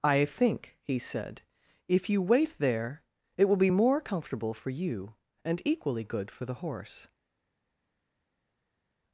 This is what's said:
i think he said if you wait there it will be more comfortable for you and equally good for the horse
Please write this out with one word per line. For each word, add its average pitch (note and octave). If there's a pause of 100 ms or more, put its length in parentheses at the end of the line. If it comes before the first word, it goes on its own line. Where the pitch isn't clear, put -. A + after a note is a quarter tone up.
i C#3+
think -
he C3
said A2 (440)
if F#3
you G3+
wait B3+
there B2 (340)
it G3
will F#3+
be F#3+
more A#3
comfortable A#2
for -
you B2+ (280)
and E3
equally C3+
good G#2
for -
the B2
horse B2 (2000)